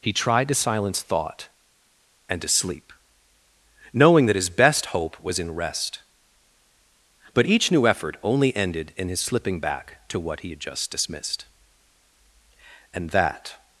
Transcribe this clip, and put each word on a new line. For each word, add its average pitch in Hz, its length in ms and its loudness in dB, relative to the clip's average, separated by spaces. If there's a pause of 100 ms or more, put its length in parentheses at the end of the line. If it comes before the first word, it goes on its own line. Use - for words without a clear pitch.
He 104 120 -2
tried 123 340 2
to 143 80 0
silence 104 480 -2
thought, - 460 -4 (760)
and 92 140 -4
to - 60 -8
sleep, - 440 -4 (1000)
knowing 151 320 8
that 104 100 4
his 90 140 -2
best 127 380 4
hope 82 340 -4
was 87 160 -4
in 85 140 -6
rest; 80 500 -6 (1300)
but 127 100 4
each 214 240 2
new 147 160 4
effort 90 380 0
only 131 320 2
ended 85 420 -4
in 92 120 -6
his 90 100 -4
slipping 101 400 -2
back - 500 -8
to 98 100 -4
what 80 200 -6
he - 100 -12
had 76 100 -12
just - 300 -8
dismissed. - 560 -8 (1500)
And 87 200 -8
that - 480 0 (220)